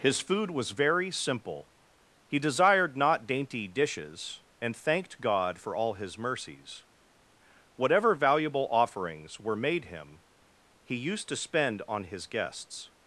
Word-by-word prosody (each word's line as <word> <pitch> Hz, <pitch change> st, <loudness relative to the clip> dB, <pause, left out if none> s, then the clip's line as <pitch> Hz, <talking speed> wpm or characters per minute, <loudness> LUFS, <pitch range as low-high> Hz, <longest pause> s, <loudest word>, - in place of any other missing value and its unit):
His 135 Hz, 0 st, +4 dB
food 190 Hz, +6 st, -1 dB
was 125 Hz, -9 st, -3 dB
very 170 Hz, -, +2 dB
simple. 135 Hz, -, -4 dB, 0.6 s
He 145 Hz, -, 0 dB
desired 180 Hz, +3 st, +5 dB
not 145 Hz, +4 st, +3 dB
dainty 130 Hz, -5 st, -3 dB
dishes, 90 Hz, -, -3 dB, 0.2 s
and 115 Hz, -1 st, -3 dB
thanked 155 Hz, -, -1 dB
God 90 Hz, -1 st, 0 dB
for 90 Hz, -, -8 dB
all 110 Hz, -1 st, -1 dB
His 100 Hz, -1 st, -10 dB
mercies. 115 Hz, -, -7 dB, 0.9 s
Whatever 205 Hz, -, +5 dB
valuable 145 Hz, -1 st, +3 dB
offerings 85 Hz, -9 st, -1 dB
were 110 Hz, +1 st, -3 dB
made 150 Hz, +10 st, -1 dB
him 80 Hz, -2 st, -16 dB, 0.7 s
he 125 Hz, -, -3 dB
used 170 Hz, -, -4 dB
to -, -, -4 dB
spend 140 Hz, -, 0 dB
on 105 Hz, -2 st, -5 dB
his 90 Hz, -, -10 dB
guests. -, -, -6 dB
130 Hz, 140 wpm, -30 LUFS, 105-155 Hz, 0.9 s, desired